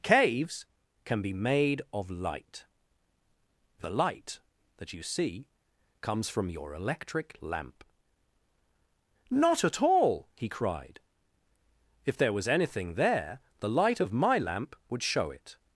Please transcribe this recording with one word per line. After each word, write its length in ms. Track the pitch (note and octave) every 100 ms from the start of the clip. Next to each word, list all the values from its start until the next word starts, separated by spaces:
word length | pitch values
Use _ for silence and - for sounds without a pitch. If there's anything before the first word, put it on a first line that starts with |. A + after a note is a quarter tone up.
"Caves 600 | - B3 A3+ A#2+ E3 - - _ _ _
can 160 | - A2
be 120 | G2
made 480 | F#2+ A2+ C#3+ D3 C#3 -
of 160 | G#2 F#2
light; 560 | F2+ F2+ D2 _ - - _ _ _ _ _ _ _ _ _ _ _
the 100 | E2
light 500 | G#2 F3 G2 - - _ _ _ _
that 160 | -
you 100 | E2+
see 440 | - - D#3 F2+ - _ _ _ _ _
comes 280 | - G#2+ G#2+
from 200 | - F#2
your 240 | D#2+ D2
electric 640 | D2+ G2+ D#3+ - D#3+ D3+ -
lamp." 420 | D#2+ E2 B1+ _ - _ _ _ _ _ _ _ _ _ _ _ _ _ _
"Not 340 | B3+ E4 E4
at 180 | E3 -
all!" 460 | D4 F#4 G3 E2+ -
he 140 | - A2
cried. 500 | - G#2+ D#2+ B1+ - _ _ _ _ _ _ _ _ _ _
"If 120 | - -
there 160 | C3
was 140 | G2+ G2
anything 480 | D#3 E3 G#2+ F2
there, 460 | E2+ G3 G3+ D2+ A2+ _ _
the 100 | G#2
light 300 | B2+ G#3+ A#3+
of 120 | A2
my 260 | A2+ G3+ B3
lamp 360 | F2+ F#2 C3+ - _
would 140 | A#2+
show 260 | - - D#2+
it. 260 | C2+ - - _